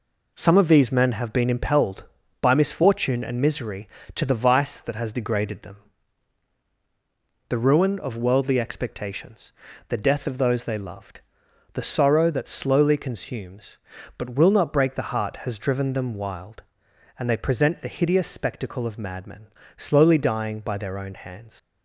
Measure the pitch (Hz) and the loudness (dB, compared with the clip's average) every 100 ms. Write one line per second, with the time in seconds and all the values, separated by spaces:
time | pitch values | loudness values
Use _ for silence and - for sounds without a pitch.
0 | _ _ _ - - 180 160 151 131 127 | _ _ _ 0 4 4 6 4 6 2
1 | 127 113 117 123 123 120 - 147 107 95 | 0 0 -4 -2 0 -2 0 0 0 -4
2 | - _ _ _ 127 139 147 - 180 190 | -18 _ _ _ 2 4 2 4 2 2
3 | - 123 120 120 143 147 117 98 101 - | -2 -4 -4 0 0 0 -6 -10 -12 -20
4 | - - 131 117 123 131 131 - - 110 | -12 -6 -2 2 4 4 2 -6 -8 -6
5 | 117 120 107 104 104 101 101 98 _ _ | -6 -6 -2 -2 -2 -6 -12 -20 _ _
6 | _ _ _ _ _ _ _ _ _ _ | _ _ _ _ _ _ _ _ _ _
7 | _ _ _ _ _ 120 123 151 190 196 | _ _ _ _ _ 0 4 4 2 -2
8 | 139 117 120 131 131 127 117 - 120 - | -6 -2 2 2 2 0 -2 -6 -8 -6
9 | 104 98 - 113 - _ - - _ 113 | -8 -8 -14 -18 -20 _ -20 -20 _ -2
10 | 135 143 - 127 127 123 - 107 95 98 | 0 0 -4 0 0 0 -2 -6 -8 -12
11 | - - _ _ _ _ _ - - - | -18 -20 _ _ _ _ _ -6 -2 2
12 | 139 151 165 143 - - 135 135 147 147 | 4 4 2 -2 -2 -2 2 4 4 2
13 | 135 117 - 120 92 98 - - _ - | -2 -8 -6 -8 -10 -16 -20 -20 _ -20
14 | - - 123 123 175 208 156 147 135 131 | -20 -10 -6 4 4 4 2 0 0 -2
15 | - 120 104 - 127 113 - 131 135 131 | -4 -4 -4 -6 -8 -4 -2 -2 -2 -2
16 | 127 104 101 90 95 - _ _ _ _ | -4 -4 -6 -6 -12 -20 _ _ _ _
17 | _ - 123 113 - 120 147 170 - - | _ -6 -2 0 0 2 2 0 -10 -2
18 | 160 185 - - 123 - 131 - 117 107 | 0 2 0 -2 -4 -4 -6 -4 -6 -6
19 | 101 92 92 98 110 _ - - - 147 | -8 -8 -12 -18 -20 _ -20 -12 2 6
20 | 165 160 131 110 110 107 104 101 101 98 | 6 6 2 -2 -4 -6 -6 -4 -4 -6
21 | 98 98 101 92 117 - _ _ | -8 -10 -14 -16 -16 -20 _ _